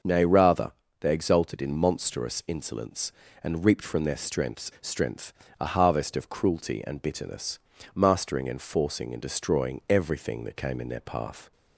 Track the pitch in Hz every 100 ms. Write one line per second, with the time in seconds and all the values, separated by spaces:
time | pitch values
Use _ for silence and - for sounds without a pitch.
0 | 92 87 85 95 90 82 - _ _ _
1 | - 80 - 87 85 - 69 76 90 90
2 | - - 60 - - 80 - 55 55 -
3 | - _ - - - 82 98 104 - 80
4 | 76 71 - - 64 57 - - - -
5 | 64 - - _ - _ 76 92 90 76
6 | 71 71 - - 101 82 - 53 - 71
7 | 76 - 50 - - - _ _ - 90
8 | 98 95 - 67 65 65 - 82 73 -
9 | 60 60 - - - 76 64 67 - 101
10 | 80 73 - 57 55 - 69 64 60 60
11 | - 62 55 - - _ _